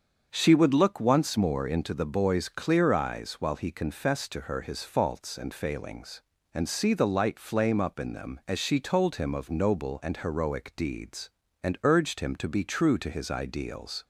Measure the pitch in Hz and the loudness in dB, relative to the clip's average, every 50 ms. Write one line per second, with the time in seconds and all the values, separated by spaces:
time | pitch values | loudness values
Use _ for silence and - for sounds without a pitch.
0 | _ _ _ _ _ _ - - - 165 165 147 165 143 131 139 190 196 - - | _ _ _ _ _ _ -6 2 8 8 10 10 8 6 6 6 4 4 2 2
1 | 113 117 131 156 156 - - 107 98 82 71 67 69 65 78 85 78 - - 71 | 4 6 6 6 4 2 2 2 2 2 2 0 0 0 0 0 0 -2 -2 -2
2 | 82 76 73 98 98 95 92 90 82 - _ - - - 160 170 175 151 107 80 | -4 -2 0 2 2 4 2 2 0 -4 _ -6 0 2 2 4 4 4 4 2
3 | 69 64 58 57 57 - - - 82 78 73 - - 85 - - 87 76 - - | 0 -2 -6 -8 -10 -12 -8 -4 -2 -2 -2 -2 -4 -6 -4 -4 -4 -4 -4 -2
4 | - 139 139 - - - - 69 67 - 69 65 - - 71 - - - - 131 | -2 -2 -2 -2 -6 -8 -10 -10 -6 -6 -6 -6 -6 -8 -10 -10 -10 -2 0 0
5 | 104 69 62 - - - - - 62 65 - - - 78 73 65 - - 55 60 | 2 2 -2 -6 -10 -12 -10 -8 -8 -10 -8 -4 -4 -4 -4 -4 -8 -12 -14 -14
6 | 60 - - - _ _ _ _ _ _ _ 80 85 - - - - 214 226 175 | -14 -16 -18 -18 _ _ _ _ _ _ _ -4 -4 -2 -2 0 0 0 2 2
7 | 131 104 95 95 104 113 - - - - 110 110 110 113 113 104 95 85 - - | 2 2 2 2 0 0 -2 -4 -10 -2 0 2 2 2 2 2 0 -2 -2 -6
8 | 65 62 55 50 50 60 65 64 _ - 95 - - - 147 135 - - - 185 | -8 -8 -8 -8 -10 -10 -12 -10 _ -4 -4 -2 0 0 0 0 0 0 2 2
9 | 185 175 - - 80 71 69 71 69 - 82 80 95 107 107 80 71 67 69 67 | 2 0 0 -2 -2 -2 -2 -4 -4 -4 0 2 2 2 2 0 -2 -6 -6 -6
10 | - 82 82 - - 87 76 80 80 76 71 65 - - _ - 85 71 62 55 | -4 -6 -6 -4 -4 -4 -2 0 -2 -2 -2 -4 -8 -12 _ -4 -4 -4 -4 -6
11 | 55 - - - - - _ _ _ _ _ _ - 95 92 - - 139 160 175 | -10 -12 -14 -14 -14 -16 _ _ _ _ _ _ -4 -4 -4 2 2 4 4 4
12 | 160 - - - - 67 67 - - 85 78 104 92 - - - 170 160 123 92 | 2 0 -4 -4 -4 -4 -4 -4 -4 -2 -2 -2 -2 -2 -2 0 2 2 2 0
13 | - 80 80 78 65 - 76 62 69 67 67 73 67 58 57 52 53 - - - | -2 -6 -6 -6 -6 -4 -4 -4 -4 -6 -6 -6 -6 -6 -8 -10 -12 -10 -12 -10
14 | - | -10